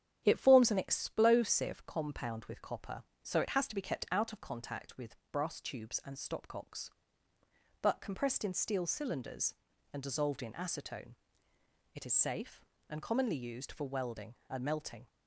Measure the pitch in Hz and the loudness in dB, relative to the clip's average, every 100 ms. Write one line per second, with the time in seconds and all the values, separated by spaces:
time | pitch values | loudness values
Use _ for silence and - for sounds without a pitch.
0 | _ _ - 220 262 262 240 196 - - | _ _ 2 6 10 10 10 2 0 -2
1 | - - 220 240 220 - 120 - - 170 | -2 4 8 8 4 0 -2 -6 -6 -4
2 | 151 143 123 113 - 110 - 120 - 117 | -4 -4 -4 -4 -8 -10 -8 -8 -6 -10
3 | - _ - 165 - 269 - 208 - - | -10 _ 0 0 2 0 0 -6 -4 -6
4 | - 190 226 - - 117 - 110 - - | 0 0 0 -6 -8 -8 -6 -8 -8 -12
5 | 117 - _ 147 160 - - 120 110 - | -12 -12 _ -2 -2 -4 -8 -8 -6 -6
6 | 143 135 - 165 - 104 - - - _ | -6 -10 -6 -8 -6 -10 -8 -12 -12 _
7 | _ _ _ _ _ _ _ _ 208 - | _ _ _ _ _ _ _ _ 2 2
8 | - 190 277 - 196 180 - 196 170 - | -6 0 0 2 -2 -2 0 0 0 -2
9 | 285 147 - - - - _ _ _ 143 | -2 -2 -4 -6 -6 -6 _ _ _ -8
10 | 131 139 147 135 117 - 180 - - 107 | -4 0 0 0 -6 -6 -6 -6 -8 -10
11 | - 117 _ _ _ _ _ _ _ - | -12 -18 _ _ _ _ _ _ _ -12
12 | 127 - - 131 247 - _ _ _ 156 | -4 0 0 -2 -6 -12 _ _ _ -10
13 | - 240 254 147 120 117 - - 139 135 | -2 0 2 0 -2 -6 -10 -6 -2 -2
14 | 123 113 104 - _ 127 131 156 - 110 | -2 -6 -12 -16 _ -4 0 -2 -4 -14
15 | 120 _ | -16 _